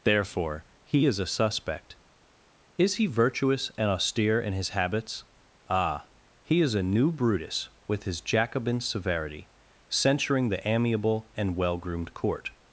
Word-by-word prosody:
Therefore 95 -8 +1 0.2
he 150 -1 +3
is 125 -9 +3
a 95 - -1
suspect. 110 +3 -2 0.8
Is 190 +2 +4
he 220 - +2
virtuous 135 - +2
and 110 -1 +1
austere 110 +4 +2
in 105 -4 -3
his 95 -2 -2
habits? 100 +3 -2 0.5
Ah! - - 0 0.4
he 165 +2 +3
is 140 -9 +3
a 100 - +1
new 115 - +3
Brutus 115 - -1 0.2
with 105 0 -3
his 90 -4 -4
Jacobin 120 +4 0
severity, 85 -10 -3 0.4
censuring 135 -2 +3
the 95 +1 -3
amiable 110 -1 +1
and 95 -4 -1
well 90 -1 0
groomed 85 -1 -7
court. - - -3
110 Hz, 140 wpm, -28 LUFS, 95-120 Hz, 0.8 s, Is